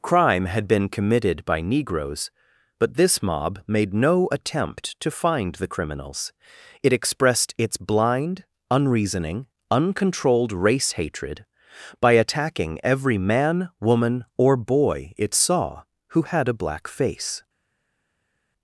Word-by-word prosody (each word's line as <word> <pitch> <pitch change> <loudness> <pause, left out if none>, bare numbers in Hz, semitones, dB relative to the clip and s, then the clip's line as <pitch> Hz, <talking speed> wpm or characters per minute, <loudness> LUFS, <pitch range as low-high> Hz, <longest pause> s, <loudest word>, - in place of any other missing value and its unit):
Crime 170 - +4
had 105 +3 -3
been 100 -2 +2
committed 110 +4 0
by 80 - -1
Negroes, 95 - -3 0.5
but - - 0
this 180 +2 +5
mob 85 +5 -3
made 105 -2 0
no 170 - +3
attempt - - -4
to - - -3
find 155 - -1
the - - -5
criminals: 70 -2 -7 0.5
it 135 - +4
expressed 125 -1 +3
its 115 -1 -1
blind, 125 - 0 0.3
unreasoning, 110 - 0 0.2
uncontrolled 165 - +1
race 105 +7 +2
hatred 80 -4 -8 0.5
by 120 -1 +6
attacking 115 - +1
every 130 -2 +2
man, 145 - +1
woman, 120 +2 +1
or 130 +2 +5
boy 110 - 0
it 105 0 -3
saw 180 -1 +3 0.3
who 165 -1 +2
had 160 -7 -1
a - - +1
black 75 -9 -7
face. - - -4
120 Hz, 120 wpm, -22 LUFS, 100-140 Hz, 0.5 s, by